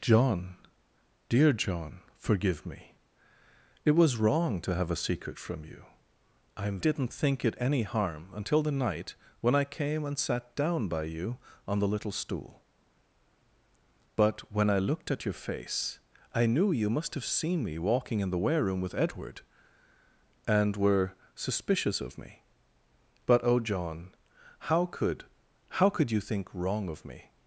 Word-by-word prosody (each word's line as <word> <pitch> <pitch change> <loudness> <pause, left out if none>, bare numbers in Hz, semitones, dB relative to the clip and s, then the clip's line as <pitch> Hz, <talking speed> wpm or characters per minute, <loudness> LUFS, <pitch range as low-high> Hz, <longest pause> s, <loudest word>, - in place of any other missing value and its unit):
"John, 110 -7 +4 0.7
dear 145 +5 +7
John, 90 -7 -3
forgive 95 -6 0
me! - - -12 0.9
It 150 - +7
was 155 -5 +6
wrong 110 - +2
to 90 +2 -2
have 90 -1 -1
a 85 - 0
secret - - -3
from 75 - -8
you. 80 - -16 0.7
I'm 100 -1 -3
didn't 140 -1 0
think 140 -3 0
it 115 - +2
any 125 +1 +2
harm 95 -5 -2
until 150 +9 +1
the 150 - 0
night 125 - -2 0.3
when 120 +3 +4
I 145 0 +4
came 150 +1 -3
and 145 -1 -4
sat 120 -3 -1
down 150 - 0
by 80 -2 -2
you 85 +10 -5 0.3
on 100 0 0
the 100 -1 +2
little 105 -1 -3
stool. - - -6 1.5
But 105 0 +2
when 105 0 +2
I 100 -1 +4
looked 95 - -1
at - - -3
your - - -2
face, - - -4 0.3
I 120 0 +3
knew 170 - +4
you 110 -8 +1
must 155 +8 -1
have 135 - -4
seen 160 -6 +1
me 80 -2 -5
walking 110 +3 0
in 95 - -1
the 90 -1 -1
wareroom 105 - +1
with 95 -1 -4
Edward, - - -3 1.1
and 105 -1 +3
were 95 -2 +3 0.2
suspicious - - 0
of - - -9
me. - - -16 0.8
But 120 -1 +6
oh, 120 0 +5
John, 90 -5 -5 0.4
how 165 +3 +2
could 175 - -3 0.4
how 195 +2 +5
could 155 - 0
you 105 -2 +2
think 100 -2 -5
wrong 95 +2 -2
of 80 - -8
me?" 60 - -16
110 Hz, 155 wpm, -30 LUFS, 95-140 Hz, 1.5 s, dear